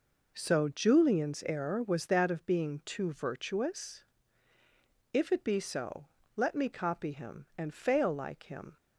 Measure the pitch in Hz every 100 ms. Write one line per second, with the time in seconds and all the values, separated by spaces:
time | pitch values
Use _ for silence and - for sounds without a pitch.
0 | _ _ _ - - 165 151 - 202 302
1 | 311 180 147 143 - 151 139 208 220 170
2 | - 180 180 170 - 175 156 147 - -
3 | 185 147 135 127 - 196 285 - - -
4 | _ _ _ _ _ _ _ _ _ _
5 | _ 247 320 359 - 196 - - 117 -
6 | 147 _ _ - 269 285 262 - 175 175
7 | 160 143 117 - 143 - 156 - - 277
8 | 233 143 139 - - 143 - - _